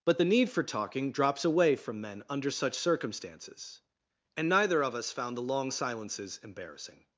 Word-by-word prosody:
But 170 +1 +3
the 175 - +4
need 225 +6 +5
for 250 - 0
talking 135 +5 -4
drops 140 +2 +1
away 170 +1 +5
from 110 -2 -9
men 105 -1 -11
under 140 0 -2
such 135 -1 -1
circumstances 165 -10 -4 0.6
and 160 +1 0
neither 185 -4 +5
of 130 -2 -3
us 120 - -4
found 120 -1 -6
the - - -4
long 135 +2 -2
silences 110 -7 -5
embarrassing. - - -14
135 Hz, 175 wpm, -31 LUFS, 120-165 Hz, 0.6 s, need